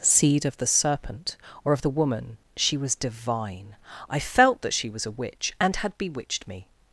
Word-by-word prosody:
Seed 145 -2 +7
of 140 - -3
the 125 - -4
serpent 145 +5 +1 0.3
or 145 - +3
of 140 - -2
the 150 - +2
woman, 130 -6 -2 0.2
she 155 - +3
was 140 -3 0
divine! 110 -5 -6 0.3
I 145 - -2
felt 255 - +5
that - - -3
she 120 - 0
was 110 0 -5
a 110 - -7
witch, 120 +3 -5
and 185 0 +3
had 210 -3 -5
bewitched 160 - -5
me. 95 -1 -14
135 Hz, 190 wpm, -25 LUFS, 115-150 Hz, 0.3 s, Seed